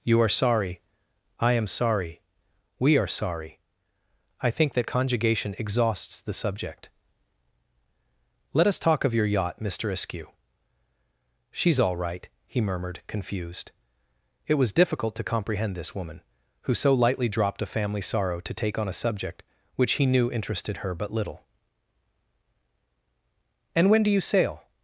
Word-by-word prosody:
You 115 -1 +4
are 115 -1 +4
sorry, 105 -7 +2 0.6
I 120 +1 +3
am 115 -3 0
sorry, 95 -5 0 0.6
we 145 +3 +5
are - - +1
sorry. 85 -6 -4 0.8
I 125 - +2
think 145 +3 +1
that 125 -2 -1
conjugation 115 -5 0
exhausts 110 -1 +1
the - - -7
subject. 100 -1 -3 1.6
Let 165 +4 +5
us 205 - +5
talk 160 -3 +2
of 135 -4 +1
your 115 -2 +2
yacht, 95 -4 -1
Mister 105 0 -1
Askew." 85 -4 -2 1.2
"She's 160 -7 +3
all 90 -6 +1
right," 90 0 -6 0.2
he 125 - -2
murmured, 90 -3 -4
confused. 95 -4 -6 0.7
It - - +3
was 130 -7 +3
difficult 110 - +2
to - - -5
comprehend 110 -2 -2
this 85 - -2
woman, 80 -5 -9 0.4
who - - -1
so 140 - +5
lightly 125 0 +2
dropped 105 -2 -1
a - - -1
family 105 0 -3
sorrow 95 -3 +1
to - - -7
take 105 -2 -3
on 105 - -2
a 95 - +2
subject 115 -4 -4 0.3
which 125 - +3
he 140 - +2
knew 130 -2 +2
interested 110 -3 -3
her 95 -3 -5
but 105 +4 -6
little. 110 -1 -5 2.3
"And 170 +4 +5
when 220 +1 +6
do 210 - +2
you 200 -1 +3
sail - - +2
110 Hz, 145 wpm, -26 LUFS, 95-125 Hz, 2.3 s, when